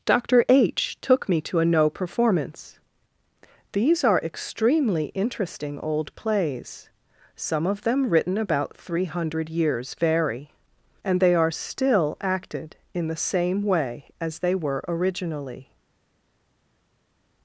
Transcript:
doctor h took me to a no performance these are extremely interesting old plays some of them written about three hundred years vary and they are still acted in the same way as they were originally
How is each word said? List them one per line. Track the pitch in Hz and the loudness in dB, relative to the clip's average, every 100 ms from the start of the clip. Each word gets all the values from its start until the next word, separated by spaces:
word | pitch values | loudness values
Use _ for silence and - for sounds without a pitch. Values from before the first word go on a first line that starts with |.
| - | 2
doctor | 233 - 247 - | 0 4 2 6
h | 269 220 - - - | 4 4 0 -8 -8
took | - 262 - | 2 2 2
me | 165 | -2
to | - 170 | 0 0
a | |
no | 165 165 156 | 2 4 2
performance | - 180 - 240 180 143 - - - _ _ _ _ _ _ - _ _ | 0 -6 0 2 2 -2 -10 -20 -20 _ _ _ _ _ _ -20 _ _
these | 202 254 330 | 0 2 4
are | 240 185 | 4 2
extremely | 165 - - - 226 320 247 165 151 | 0 -8 -12 0 2 4 2 0 -2
interesting | - 226 - 180 - 143 147 | -2 -2 -2 -6 -4 -8 -6
old | 156 151 151 | -2 -2 -4
plays | - 220 214 160 127 - - - _ _ _ _ | -6 -2 0 0 -4 -10 -18 -20 _ _ _ _
some | - - 151 170 | -12 -4 0 0
of | 202 | 0
them | 226 269 254 | 0 0 2
written | 165 - | 2 2
about | 196 214 143 - | -2 0 0 -2
three | - - 170 | -8 -4 -2
hundred | 180 160 165 160 160 | -2 -2 -2 -2 -4
years | 165 156 120 127 | 0 0 0 -4
vary | - 165 160 151 120 147 _ _ _ _ _ | -2 2 2 0 -2 -10 _ _ _ _ _
and | 196 180 | -2 2
they | 180 | 4
are | 175 165 | 4 2
still | - - - 269 214 151 - | -2 -12 -2 2 2 2 -2
acted | 196 185 190 - 156 - _ | -4 -4 -6 -10 -10 -18 _
in | 175 160 | -4 -4
the | 160 | -4
same | - 180 175 196 | -2 0 0 0
way | 202 180 131 123 - _ | 0 0 0 -6 -14 _
as | 165 156 | -8 -2
they | 180 | -2
were | 185 151 139 - | 0 -2 -4 -4
originally | 170 185 180 175 151 135 123 131 _ _ _ _ _ _ _ _ _ _ _ _ _ _ _ _ _ | -2 -2 -2 -6 -6 -8 -12 -16 _ _ _ _ _ _ _ _ _ _ _ _ _ _ _ _ _